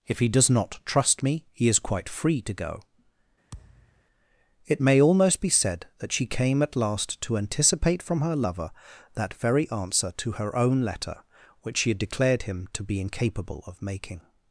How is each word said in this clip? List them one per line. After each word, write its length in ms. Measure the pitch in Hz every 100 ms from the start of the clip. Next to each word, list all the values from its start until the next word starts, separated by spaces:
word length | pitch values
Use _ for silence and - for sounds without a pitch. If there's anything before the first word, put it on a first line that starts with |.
| -
"If 120 | 113
he 100 | 120
does 200 | 127 131
not 300 | 120 95 -
trust 400 | - 139 - -
me 240 | 135 156 _
he 160 | - 117
is 100 | 107
quite 300 | - 98 -
free 340 | - 156 151
to 120 | -
go." 260 | 98 82 78 _ _ _ _ _ _ _ - - - _ _ _ _ _ _ _ _ -
It 120 | 156
may 220 | 135 135
almost 400 | 147 190 190 -
be 80 | 190
said 380 | - 98 87 - _
that 140 | 104
she 160 | - 127
came 340 | 113 127 139
at 140 | 147
last 440 | 127 107 104 - -
to 180 | - 110
anticipate 640 | 101 - 147 156 165 175
from 180 | - 170
her 140 | 160
lover 360 | 151 107 90 80 - - - -
that 180 | - 104
very 360 | - 117 135 156
answer 400 | 113 90 - 95 -
to 160 | 117
her 240 | 104 104 -
own 240 | 123 131
letter 420 | 117 - - - _ _ - _
which 160 | 113 113
she 140 | 120
had 80 | 104
declared 440 | 104 - 131 127
him 240 | - 90 92
to 100 | -
be 160 | 101 101
incapable 640 | 92 - 120 - 85 73
of 160 | - 90
making. 400 | 98 98 - 90 _ _ _